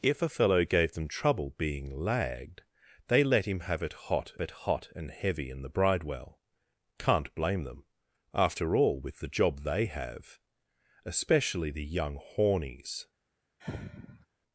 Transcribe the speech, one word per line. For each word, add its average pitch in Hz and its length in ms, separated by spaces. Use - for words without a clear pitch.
If 143 200
a 160 60
fellow 95 360
gave 82 280
them 80 140
trouble 85 500
being 69 380
lagged 73 680
they 135 160
let 127 220
him 95 160
have 85 220
it - 240
hot - 340
it - 220
hot - 300
and 80 160
heavy 78 400
in 67 120
the 67 80
bridewell. 82 720
Can't 85 340
blame 85 300
them 64 200
after 87 420
all 107 240
with 67 200
the 76 80
job 76 320
they 78 260
have - 520
especially 92 680
the 73 160
young 76 320
hornies. 82 680